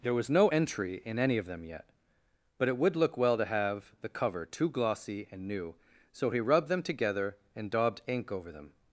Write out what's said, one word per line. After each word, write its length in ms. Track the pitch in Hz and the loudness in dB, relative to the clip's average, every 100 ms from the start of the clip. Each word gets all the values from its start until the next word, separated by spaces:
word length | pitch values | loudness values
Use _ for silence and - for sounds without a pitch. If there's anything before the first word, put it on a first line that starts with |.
There 120 | 123 | 0
was 140 | 120 113 | 0 4
no 200 | 160 208 | 4 6
entry 540 | 156 160 - 92 92 | 4 0 -2 -4 -6
in 140 | 113 113 | -6 0
any 180 | 131 117 | 2 0
of 100 | 90 | -2
them 180 | 85 | -10
yet, 240 | 82 82 - _ _ _ _ _ _ _ | -10 -14 -16 _ _ _ _ _ _ _
but 120 | 127 | 0
it 80 | 127 | 2
would 180 | 165 | 2
look 220 | 160 160 - | 4 0 4
well 200 | 123 117 | 4 4
to 80 | |
have 480 | 104 107 101 104 - _ | 2 0 0 -2 -10 _
the 80 | 110 | -12
cover 360 | - 123 87 | -2 -2 -2
too 240 | 82 - 160 | -8 -2 -2
glossy 580 | 127 113 104 - 101 - | 0 0 -2 -6 -8 -8
and 160 | 95 95 | -10 -6
new, 280 | 101 85 - _ _ _ | -6 -6 -12 _ _ _
so 180 | - 127 | -2 0
he 80 | 117 | 0
rubbed 300 | 113 160 151 | 4 4 4
them 140 | 180 | -2
together 540 | 170 147 110 101 98 - _ | -2 -2 0 0 -4 -6 _
and 140 | - 104 | -10 -2
daubed 320 | 113 117 101 - | 2 2 0 -6
ink 240 | 123 107 | -6 -4
over 200 | 98 85 | -8 -8
them. 220 | 76 73 _ _ | -16 -18 _ _